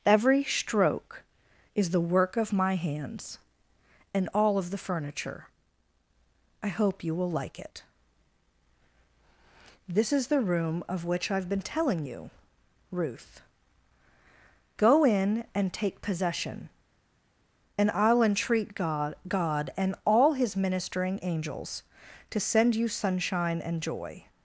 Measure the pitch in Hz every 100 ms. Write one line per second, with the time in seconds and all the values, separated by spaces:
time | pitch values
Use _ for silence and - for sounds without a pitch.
0 | - 208 240 277 277 - - 214 170 -
1 | _ - _ _ _ _ _ - 175 180
2 | 170 185 185 233 214 190 190 190 160 147
3 | 143 110 - - _ _ _ _ _ _
4 | _ 196 185 208 214 202 175 190 - 170
5 | 147 - - - - _ _ _ _ _
6 | _ _ _ _ _ _ 202 180 202 185
7 | 165 165 180 156 110 - - - _ _
8 | _ _ _ _ _ _ _ _ _ _
9 | _ _ _ _ _ - - - - 180
10 | 226 285 247 294 202 170 165 165 - 180
11 | 170 175 - 190 180 196 - 311 320 170
12 | 143 92 82 - _ _ _ _ _ 180
13 | 156 113 - - _ _ _ _ _ _
14 | _ _ _ _ - _ _ - 214 302
15 | 294 202 196 226 - 196 190 - 202 -
16 | - 170 180 165 139 - 156 _ _ _
17 | _ _ _ _ _ _ _ - 208 190
18 | 220 240 220 202 - 226 208 - 165 151
19 | 147 - 180 196 170 151 151 - 190 190
20 | - 220 294 262 240 196 190 185 - 185
21 | 185 190 180 160 156 - - - _ -
22 | - - - 208 - 220 233 220 226 -
23 | 196 185 - 180 170 165 - 165 160 110
24 | 85 80 - _